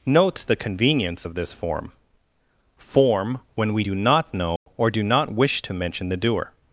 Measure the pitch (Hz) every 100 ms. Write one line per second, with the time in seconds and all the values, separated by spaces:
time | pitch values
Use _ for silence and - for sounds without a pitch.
0 | - 151 190 - - 110 110 92 123 151
1 | 90 87 87 85 85 - 85 78 - _
2 | _ _ _ _ _ _ _ _ - 139
3 | 135 101 104 127 _ - 107 107 101 98
4 | 107 151 - 98 85 85 _ - 113 110
5 | 104 127 151 107 139 - - 92 87 -
6 | 90 90 117 104 - _ _